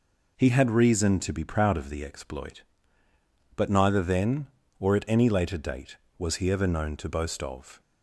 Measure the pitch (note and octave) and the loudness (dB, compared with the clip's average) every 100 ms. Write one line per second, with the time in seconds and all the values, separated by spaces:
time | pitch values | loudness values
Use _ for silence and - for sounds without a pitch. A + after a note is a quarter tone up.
0 | _ _ _ _ C3 B2 B2+ A2 A#2+ G#2+ | _ _ _ _ 2 4 2 4 4 4
1 | G2+ F#2+ - D#2 D2+ - G#2 E2 C#2 D2 | 2 2 -2 -8 -4 0 2 0 -6 -10
2 | C#2+ - - C#2+ C2+ - _ _ _ _ | -12 -14 -14 -12 -12 -16 _ _ _ _
3 | _ _ _ _ _ - G2+ G2 G2 G2+ | _ _ _ _ _ -6 0 4 4 2
4 | F2 F#2 G#2 C#3 C#3 _ _ _ G2 G2+ | 2 0 0 -4 -8 _ _ _ 0 0
5 | G2+ A2+ A#2+ G2 F2 F2 D2 C2 C#2 - | 2 2 2 2 -2 -4 -8 -10 -14 -20
6 | _ _ E2 - F#2 F#2+ F#2+ E2 D#2 D2+ | _ _ -6 -2 -2 0 0 0 -2 -6
7 | F2 E2 E2 - C#2 C2 - - _ _ | -6 -4 -4 -6 -10 -10 -18 -20 _ _